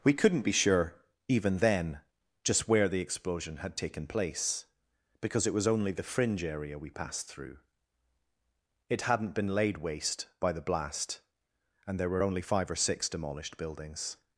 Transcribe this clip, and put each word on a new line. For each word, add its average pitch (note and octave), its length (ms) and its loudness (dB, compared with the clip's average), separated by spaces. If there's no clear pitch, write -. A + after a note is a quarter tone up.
We D3 100 6
couldn't C#3+ 280 6
be G#2 100 2
sure, F#2 440 4
even G2+ 300 2
then, E2+ 440 2
just - 240 2
where G#2+ 200 6
the F#2 140 0
explosion E2+ 560 -4
had F#2 200 -8
taken D#2+ 320 -6
place, - 580 -4
because A2 240 0
it G#2 80 0
was G2+ 140 2
only G#2+ 240 2
the F2+ 120 -6
fringe G#2+ 400 0
area D2+ 360 -6
we D2+ 100 -10
passed - 380 -8
through. C2+ 320 -14
It A#2+ 120 0
hadn't A2 340 0
been G2+ 180 0
laid G#2 240 2
waste D#2 500 -6
by F2+ 120 2
the E2 100 -4
blast D2+ 600 -4
and F#2+ 100 -4
there F2+ 100 0
were F#2 140 2
only F#2 220 2
five F#2 320 0
or E2 60 -4
six - 320 -2
demolished D2+ 480 -6
buildings. D#2 580 -8